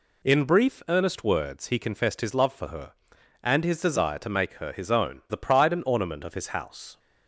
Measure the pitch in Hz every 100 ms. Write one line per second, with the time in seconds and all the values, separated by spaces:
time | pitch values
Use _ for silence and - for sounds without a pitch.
0 | _ _ 131 143 135 180 262 - - 180
1 | 185 - 110 85 71 69 - 120 113 101
2 | 117 - 110 131 131 - 78 69 - _
3 | _ _ _ _ - 143 165 165 180 123
4 | 78 73 107 98 92 - 78 71 92 117
5 | 76 69 _ 104 - 131 156 175 135 120
6 | 90 76 82 95 - 90 - - - -
7 | _ _